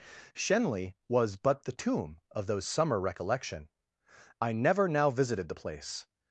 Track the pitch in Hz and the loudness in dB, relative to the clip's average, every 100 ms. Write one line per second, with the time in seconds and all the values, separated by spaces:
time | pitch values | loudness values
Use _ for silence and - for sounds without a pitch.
0 | - - - - - 202 214 101 92 - | -20 -20 -16 -6 2 2 4 0 -4 -10
1 | _ 120 110 98 135 139 - - 233 226 | _ 2 2 2 2 2 -4 -4 -2 0
2 | 78 78 _ 107 98 101 - - 156 107 | -2 -10 _ -6 -2 -2 -2 0 2 2
3 | 92 - 92 131 - 82 76 _ _ _ | 0 -2 -2 -2 -4 -10 -12 _ _ _
4 | _ - - _ 117 113 135 190 190 147 | _ -20 -20 _ -2 2 2 2 2 4
5 | 147 123 127 104 82 - 90 76 - - | 2 2 0 0 -4 -8 -8 -10 -10 -12
6 | - _ _ | -14 _ _